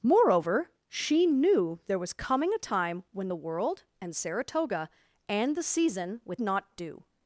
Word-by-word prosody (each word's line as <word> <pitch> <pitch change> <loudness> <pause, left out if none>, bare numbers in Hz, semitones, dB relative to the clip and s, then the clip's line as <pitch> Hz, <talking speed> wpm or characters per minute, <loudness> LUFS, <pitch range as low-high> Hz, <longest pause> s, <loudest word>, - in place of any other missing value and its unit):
Moreover, 255 - +5 0.2
she 315 +4 +3
knew 275 - +4
there 195 -2 0
was 180 0 -5
coming 280 +8 0
a 445 - -1
time 180 - -2
when 195 -1 -5
the 180 - -3
world, 165 - -4 0.2
and 175 -4 -9
Saratoga, 215 - -2 0.4
and 230 +9 +1
the 345 - -2
season, 235 - 0
with 180 +6 -7
not 195 -2 0
do. 170 -3 -11
200 Hz, 155 wpm, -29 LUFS, -, 0.4 s, Moreover